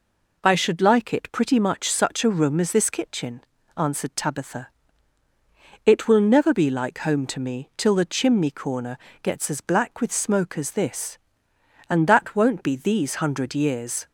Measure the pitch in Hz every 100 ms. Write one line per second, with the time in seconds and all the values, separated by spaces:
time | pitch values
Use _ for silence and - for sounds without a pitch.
0 | _ _ _ _ 151 170 - 170 190 240
1 | - - - - 233 247 196 - - -
2 | 196 - 233 180 147 156 175 220 - -
3 | - - 123 120 _ _ _ - 151 143
4 | 139 - 151 143 - 123 127 _ _ _
5 | _ _ _ _ _ _ - - - 220
6 | - 214 208 247 320 240 143 131 127 -
7 | 156 147 131 139 127 123 139 - 220 190
8 | 180 - 262 226 151 - 143 127 123 127
9 | - _ - - - 151 - 185 240 -
10 | 240 - - 202 180 - 143 - 160 -
11 | - - _ _ _ _ _ _ _ 170
12 | 160 220 - 208 233 185 - 131 196 214
13 | 139 - 156 135 131 143 147 123 120 -
14 | -